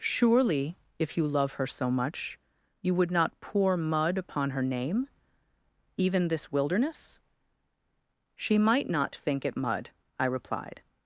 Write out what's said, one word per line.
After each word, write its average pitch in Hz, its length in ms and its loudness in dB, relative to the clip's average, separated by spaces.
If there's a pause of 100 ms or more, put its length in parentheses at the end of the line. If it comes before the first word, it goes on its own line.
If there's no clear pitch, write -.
Surely, 214 720 2 (220)
if - 180 -2
you 160 120 2
love 139 260 0
her 131 140 -2
so 127 240 -2
much, - 480 -4 (420)
you 180 140 0
would 175 160 2
not 170 280 2
pour 190 380 0
mud 160 400 0
upon 143 320 -2
her 131 140 -2
name, 131 440 -2 (880)
even 185 320 2
this 160 240 -4
wilderness?" 180 680 -2 (1160)
"She - 220 0
might 220 320 2
not 147 260 0
think 139 300 -4
it 127 100 -2
mud," 120 360 -4 (280)
I 135 60 2
replied. - 560 -6 (240)